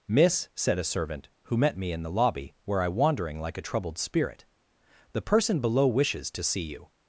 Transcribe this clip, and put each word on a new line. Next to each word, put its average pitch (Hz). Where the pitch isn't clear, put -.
"Miss," 156
said 92
a 87
servant 78
who -
met 117
me 92
in 82
the 82
lobby, 90
where 98
I 90
wandering 95
like 80
a -
troubled 90
spirit, -
"the 135
person 214
below 120
wishes 113
to 90
see 92
you." 76